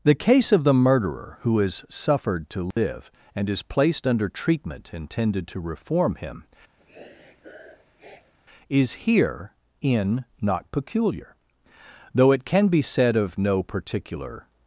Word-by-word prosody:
The 150 Hz, -1 st, +6 dB
case 245 Hz, -, +4 dB
of 200 Hz, -8 st, +6 dB
the 145 Hz, -1 st, +5 dB
murderer 130 Hz, -5 st, +2 dB
who 115 Hz, -2 st, +1 dB
is 95 Hz, +2 st, -1 dB
suffered 125 Hz, -, -1 dB
to 95 Hz, -, -5 dB
live, 100 Hz, +6 st, -4 dB, 0.2 s
and 100 Hz, 0 st, -3 dB
is 100 Hz, -2 st, -2 dB
placed 140 Hz, +5 st, 0 dB
under 110 Hz, -5 st, +1 dB
treatment 165 Hz, -, -4 dB
intended 95 Hz, +4 st, -3 dB
to 95 Hz, -, -9 dB
reform 85 Hz, -3 st, -2 dB
him, -, -, -13 dB, 2.2 s
is 135 Hz, -3 st, +2 dB
here 230 Hz, -2 st, 0 dB, 0.3 s
in 120 Hz, -2 st, 0 dB, 0.2 s
not 100 Hz, -2 st, -2 dB
peculiar. 200 Hz, -, -3 dB, 0.8 s
Though 130 Hz, +2 st, +7 dB
it 135 Hz, -1 st, +2 dB
can 195 Hz, +6 st, +3 dB
be 170 Hz, -5 st, +3 dB
said 125 Hz, -4 st, +2 dB
of 100 Hz, -5 st, -1 dB
no 95 Hz, -1 st, +1 dB
particular -, -, -8 dB
125 Hz, 130 wpm, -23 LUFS, 100-145 Hz, 2.2 s, Though